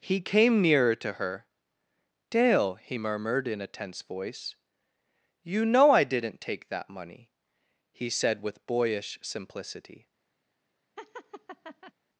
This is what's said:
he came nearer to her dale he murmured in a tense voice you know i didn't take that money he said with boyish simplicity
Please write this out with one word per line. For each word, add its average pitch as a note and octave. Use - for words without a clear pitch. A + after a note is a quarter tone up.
he F#3+
came G#3+
nearer C3+
to G#2+
her F#2+
dale G3
he A#2+
murmured A2
in G#2+
a G2
tense F#2+
voice G2
you G3+
know B3+
i F3+
didn't A#2+
take -
that F2+
money F#2
he A#2+
said A2+
with G#2
boyish A#2
simplicity -